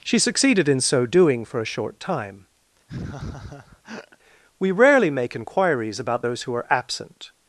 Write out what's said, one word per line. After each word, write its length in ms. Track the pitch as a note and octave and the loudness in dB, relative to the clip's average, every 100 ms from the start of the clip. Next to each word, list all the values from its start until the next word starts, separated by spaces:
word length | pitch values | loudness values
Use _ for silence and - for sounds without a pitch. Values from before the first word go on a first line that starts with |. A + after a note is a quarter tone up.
She 140 | - A3+ | 0 0
succeeded 500 | B3 - C4+ G#3 D3 | 0 2 2 4 2
in 140 | C3 | 2
so 240 | - C#3 | 2 0
doing 400 | B2 F3+ E3+ A#2+ | 2 4 4 2
for 140 | G#2+ B2 | -4 -6
a 120 | A2 | -6
short 280 | - G#2+ - | -6 -8 -8
time. 460 | - D#3+ G2+ G2 F#2+ _ _ _ _ - - C#3 - C#3+ - C#3+ - - - A3+ - - _ _ _ _ | -6 -6 -6 -14 -20 _ _ _ _ -12 -10 -10 -12 -12 -16 -18 -20 -20 -16 -16 -16 -20 _ _ _ _
We 140 | F#3+ | -2
rarely 400 | F#3 C4 C#4 F#3 | 4 6 6 4
make 240 | C3+ A#2+ B2 | 0 -4 -6
inquiries 640 | A2 - F#3 C3+ A2 G#2 | -4 0 2 2 -2 -4
about 240 | B2 A#2+ | -4 -2
those 220 | A#2+ A#2+ | -2 -4
who 120 | - | -6
are 100 | A#2+ - | -6 -2
absent. 640 | C3 - - - _ - _ | -2 -2 -12 -12 _ -20 _